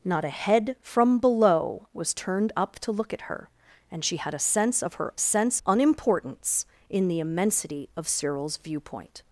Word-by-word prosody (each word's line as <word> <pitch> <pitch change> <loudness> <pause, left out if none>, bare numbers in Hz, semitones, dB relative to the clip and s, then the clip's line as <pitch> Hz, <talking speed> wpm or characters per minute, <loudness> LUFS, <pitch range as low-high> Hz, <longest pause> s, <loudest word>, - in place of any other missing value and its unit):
Not 175 -4 -1
a - - -3
head 220 - +1
from 240 +1 +3
below 220 -4 +3
was 165 -2 -2
turned 200 +4 -2
up 190 +2 -2
to 230 - -4
look 225 +1 -4
at - - -7
her - - -10 0.4
and 160 -2 -9
she 170 - +1
had 150 -2 -6
a 150 - -7
sense 220 - +3
of - - -5
her - - -6
sense 225 +3 +3
unimportance 275 +10 +2 0.2
in 190 -2 0
the 165 -1 -1
immensity 160 -3 -1
of 165 0 -8
Cyril's 145 +1 -1
viewpoint. 155 -2 -11
190 Hz, 175 wpm, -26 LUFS, 160-225 Hz, 0.4 s, from